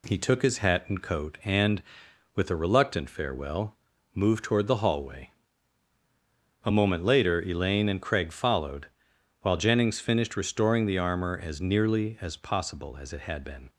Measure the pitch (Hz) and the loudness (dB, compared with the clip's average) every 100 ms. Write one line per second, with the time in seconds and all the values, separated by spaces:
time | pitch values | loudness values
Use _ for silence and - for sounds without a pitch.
0 | - 98 - 127 135 - 98 87 - 95 | -2 0 2 2 2 2 2 2 0 -6
1 | - 82 76 - 104 98 104 104 - - | -2 -4 -4 -8 0 2 4 0 -6 -20
2 | - _ _ - 92 82 85 123 139 87 | -20 _ _ -4 -2 0 2 4 2 -2
3 | 71 - 71 65 69 82 107 _ _ _ | -6 -8 -6 -6 -4 -4 -4 _ _ _
4 | _ - 101 110 - 104 104 117 104 71 | _ 0 2 2 2 0 2 2 2 0
5 | 69 - - _ _ _ _ _ _ _ | -6 -14 -18 _ _ _ _ _ _ _
6 | _ _ _ _ _ _ 117 104 101 87 | _ _ _ _ _ _ 0 4 4 2
7 | 92 139 92 85 92 87 92 101 104 95 | 4 4 4 0 -2 -2 0 2 0 -2
8 | - 104 82 - 123 101 73 71 - _ | -2 -2 -2 -2 0 0 -2 -10 -14 _
9 | _ _ _ _ 98 87 104 120 117 - | _ _ _ _ -2 2 4 4 2 0
10 | - 117 113 - 95 - 110 117 104 92 | -2 0 0 -4 -4 0 2 4 2 0
11 | 90 90 90 90 85 73 92 101 110 110 | 0 0 -2 -4 -6 -4 0 2 2 0
12 | 107 110 90 - - 104 - - 71 69 | -2 -6 -10 -10 -4 -4 -4 -10 -12 -12
13 | 67 71 - 76 69 67 62 | -10 -10 -6 -8 -8 -14 -18